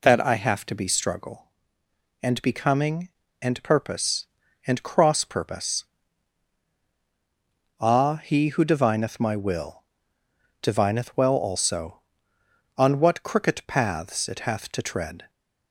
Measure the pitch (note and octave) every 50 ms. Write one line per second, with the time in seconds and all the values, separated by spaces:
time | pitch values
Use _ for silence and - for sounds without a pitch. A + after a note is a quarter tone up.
0 | - C3 B2 A2+ A2+ C3 A#2 G#2+ G2+ A#2 G2+ - - - - G#2 G2 F#2 - -
1 | - G2 F2+ F#2 - - - - _ _ _ _ _ _ _ _ _ _ _ _
2 | _ _ _ _ - B2 B2 A#2 - C3 A#2 - - D3 C#3 C#3 D3 D3+ D#3 E3
3 | F3+ - _ _ _ _ _ _ - B2+ B2 - - - D#3 C#3 - - F#2 -
4 | - - - - - _ _ _ _ _ _ _ _ - B2+ - - - - -
5 | E3 D#3 D#3 - - _ - F#2 E2 - F#2 F#2+ - - - - - _ _ _
6 | _ _ _ _ _ _ _ _ _ _ _ _ _ _ _ _ _ _ _ _
7 | _ _ _ _ _ _ _ _ _ _ _ _ _ _ _ _ A2+ A2+ A#2+ B2
8 | C#3 D3 D#3 D3+ - - D3+ C#3+ D3+ D3+ - - E3 D#3 E3 C#3 C3+ A2+ A2 A2
9 | A2 A2 - - A#2+ A2 G#2+ G#2 G2 G2+ F2+ E2 D2 D2+ - - _ _ _ _
10 | _ _ _ _ _ _ _ _ _ _ _ _ - A2+ G#2 A2+ G#2 G2+ G#2+ A#2
11 | B2 - - - C3 C3 C3+ C3 G2+ G2+ F#2 - - - F2+ E2+ D#2+ D#2+ - _
12 | _ _ _ _ _ _ _ _ _ _ _ _ _ _ _ - C3+ C3+ C#3+ C#3
13 | D#3 E3+ E3+ - _ - - G#3+ - - - - _ - - C#3+ A#2+ G#2 E2+ D#2
14 | F2 - - - - - - - - - A2 - - - - - - - - F#2+
15 | E2 D#2 F2 F2+ - _ _ _ _ _ _ _ _ _